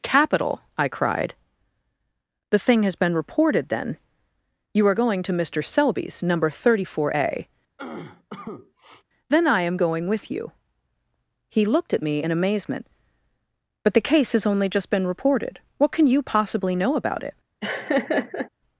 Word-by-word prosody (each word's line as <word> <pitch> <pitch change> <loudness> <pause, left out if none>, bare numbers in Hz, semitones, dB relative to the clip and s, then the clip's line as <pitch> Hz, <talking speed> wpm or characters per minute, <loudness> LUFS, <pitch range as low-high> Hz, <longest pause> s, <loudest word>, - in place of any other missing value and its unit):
"Capital," 290 +3 +2 0.2
I - - +2
cried. - - -2 1.1
"The 210 - +4
thing 230 +2 +4
has 195 -3 0
been 175 -2 +1
reported 300 - +1
then? - - -4 0.8
You 210 -1 +4
are 200 - +4
going 230 -5 +1
to 185 - -2
Mister 165 -3 -1
Selby's, 275 - 0
number 170 -2 +1
thirty 200 - +2
four 150 -3 -2
A; - - -2 1.8
then 315 +2 +4
I 275 - +4
am 175 +1 -1
going 170 -2 0
with 215 +1 -3
you." 445 +3 -7 1.0
He 215 -2 +2
looked 320 +11 0
at - - +1
me 150 -1 -1
in 160 +2 -3
amazement. 190 +4 -2 1.0
"But 210 - +2
the 230 - +4
case 290 -5 +3
has 230 -3 +2
only 200 -2 +2
just 195 0 -2
been 195 -3 +1
reported. 260 +9 -1 0.2
What 290 +1 +3
can 320 -2 +4
you 275 +2 +4
possibly 210 -5 0
know 220 +11 +1
about - - -2
it?" - - -9
205 Hz, 145 wpm, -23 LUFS, 175-250 Hz, 1.8 s, The